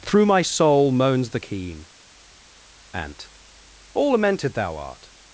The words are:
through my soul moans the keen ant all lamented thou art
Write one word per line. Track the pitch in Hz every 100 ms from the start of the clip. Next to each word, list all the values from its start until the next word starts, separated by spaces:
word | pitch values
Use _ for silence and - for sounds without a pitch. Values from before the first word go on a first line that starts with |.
through | - 208
my | 208 190
soul | 170 - 160 143 143
moans | 127 131 127 120
the | 123
keen | - 101 90 80 82 - - - _ - _ _ _ _ -
ant | 92 76 73 - - - - - - -
all | - 285
lamented | 240 202 190 139
thou | - 95 78
art | 69 - - - _